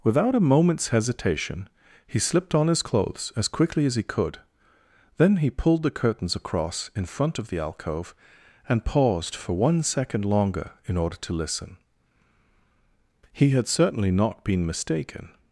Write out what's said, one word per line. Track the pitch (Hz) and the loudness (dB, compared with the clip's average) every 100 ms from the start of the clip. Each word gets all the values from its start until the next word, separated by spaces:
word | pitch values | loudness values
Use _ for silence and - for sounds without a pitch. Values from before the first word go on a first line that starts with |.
Without | 113 123 226 | 2 2 2
a | 262 | 4
moment's | 156 139 175 160 - | 6 6 4 2 0
hesitation | 117 113 - 98 76 - 85 98 _ _ - _ | 0 0 -2 -2 -2 -4 -8 -12 _ _ -20 _
he | 113 | -2
slipped | - 170 - | 0 0 0
on | 156 160 | 0 2
his | 165 | 0
clothes | - 113 - - - | 0 0 0 -4 -8
as | - 104 | -4 -4
quickly | - 165 - | 0 0 2
as | 143 | 0
he | 120 | 0
could, | - - 80 - _ _ _ _ _ _ _ - | -4 -2 -4 -6 _ _ _ _ _ _ _ 2
then | 170 196 | 4 4
he | 143 | 0
pulled | - 165 165 | 0 2 2
the | 156 | 0
curtains | - 120 107 90 | 0 -2 0 -6
across | - - 90 80 - - | -6 -4 -4 -2 -6 -10
in | - | -8
front | 90 - 147 - | -8 -2 -2 -2
of | 110 | -6
the | 87 | -6
alcove | 76 - 85 78 87 - _ - _ _ - | -6 -6 -6 -6 -8 -16 _ -20 _ _ -2
and | 117 - | -2 0
paused | 147 127 87 - - | 2 4 2 -4 -10
for | - | -4
one | 90 127 170 | 0 2 2
second | 151 - 127 113 | 0 -4 -4 -2
longer | 101 104 101 85 - - - | 0 2 2 -2 -8 -12 -4
in | 90 | -2
order | 82 85 | -2 -4
to | - | -6
listen. | 82 78 - - 92 _ _ _ _ _ _ _ _ _ _ _ _ _ _ _ | -6 -4 -8 -10 -18 _ _ _ _ _ _ _ _ _ _ _ _ _ _ _
He | - 143 | 2 2
had | 131 113 | 4 0
certainly | - 165 117 98 | 2 2 2 2
not | 92 107 - | 2 0 -2
been | - 95 82 | -2 0 0
mistaken. | 80 - 160 - - 87 _ _ | -4 -4 -6 -6 -14 -18 _ _